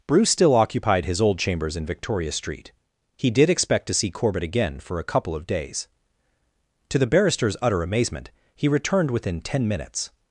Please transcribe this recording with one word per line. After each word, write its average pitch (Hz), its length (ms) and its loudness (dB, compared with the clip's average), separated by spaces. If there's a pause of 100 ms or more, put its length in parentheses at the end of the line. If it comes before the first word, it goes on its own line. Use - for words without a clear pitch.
Bruce 208 220 4
still 165 240 6
occupied 107 520 2
his 90 160 -2
old 104 180 2
chambers 80 380 -2
in 80 80 -4
Victoria 85 460 -6
Street. - 400 -10 (440)
He - 140 -2
did 131 200 6
expect - 380 0
to 104 60 -4
see 95 180 -2
Corbett 95 320 -2
again 82 360 -2
for 87 200 -8
a 78 40 -8
couple 90 320 -4
of 78 120 -10
days. 73 400 -6 (1000)
To 143 100 0
the 131 80 2
barrister's 135 540 2
utter 104 220 0
amazement 92 480 -4 (240)
he - 120 -2
returned 147 420 0
within 95 320 -4
ten 131 260 -2
minutes. 90 440 -6 (200)